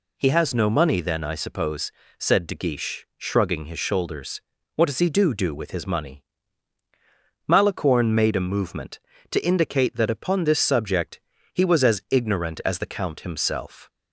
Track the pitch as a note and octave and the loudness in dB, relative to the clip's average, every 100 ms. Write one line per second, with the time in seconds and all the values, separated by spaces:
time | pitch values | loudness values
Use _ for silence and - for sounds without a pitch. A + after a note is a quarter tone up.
0 | _ _ C3+ D#3+ E3 A#2+ G#2+ A#2 E3 F#2+ | _ _ 2 2 2 2 2 4 2 2
1 | E2 D#2+ D#2 D#2 - - D#2+ D2+ - _ | 0 -2 -4 -6 -6 -4 -4 -4 -8 _
2 | _ _ - G#2 E2+ D#2 F2 C#2+ - - | _ _ 0 0 0 -4 -4 -4 -8 -10
3 | _ _ - A#2+ F#2 E2 D2+ E2+ - G2 | _ _ -2 0 2 -2 -4 -8 -2 -2
4 | F2 D2+ C2+ - _ _ _ - E3 - | -2 -8 -10 -14 _ _ _ 0 0 2
5 | E3+ F#3+ F#3 G#2+ F2+ D2 D2+ F2 F#2 E2+ | 0 2 2 2 -2 -2 -6 -6 -2 -4
6 | C#2+ C2+ _ _ _ _ _ _ _ _ | -4 -16 _ _ _ _ _ _ _ _
7 | _ _ _ _ - F3 G3+ - D3 B2 | _ _ _ _ 2 4 4 2 2 4
8 | A#2 A2 A2 F#2+ F2+ G2+ F#2 D#2 C2 - | 4 4 2 2 -2 -2 -2 -6 -10 -14
9 | _ _ _ - F3 F3+ E3 C#3 B2+ - | _ _ _ -2 0 0 2 2 0 0
10 | G#2+ A2+ - G3 D#3 D#3 - B2+ G#2 F#2 | -2 -2 -2 0 2 0 2 0 2 -2
11 | E2 - _ _ _ - F3+ E3 B2+ G2+ | -2 -10 _ _ _ -2 2 4 4 2
12 | _ C3 A2+ F#2+ E2+ D#2+ - F2+ - - | _ 0 2 -2 -2 -2 -4 -4 -6 -4
13 | F#2 D#2 F2+ D#2+ - C#2+ - - - _ | -6 -4 -8 -4 -4 -4 -8 -18 -20 _
14 | _ | _